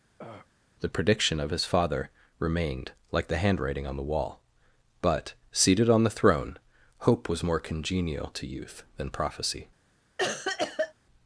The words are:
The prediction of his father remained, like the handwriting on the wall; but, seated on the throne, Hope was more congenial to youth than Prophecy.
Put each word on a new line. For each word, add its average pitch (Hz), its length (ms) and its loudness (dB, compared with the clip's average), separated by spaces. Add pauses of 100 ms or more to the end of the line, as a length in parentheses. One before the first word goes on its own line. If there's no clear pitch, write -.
(800)
The - 80 -4
prediction - 520 0
of 73 100 -4
his 85 140 -2
father 85 460 0 (280)
remained, 82 540 -2 (180)
like 82 160 -2
the 82 120 -2
handwriting 71 480 0
on 67 100 -6
the 71 120 -6
wall; 76 320 -2 (600)
but, 76 340 0 (160)
seated 110 400 6
on 113 140 8
the 107 120 0
throne, 71 400 2 (420)
Hope - 300 2
was 82 140 -2
more 85 160 0
congenial 80 760 -4
to - 120 -10
youth 67 380 -12 (140)
than 71 120 -4
Prophecy. - 560 -6 (1600)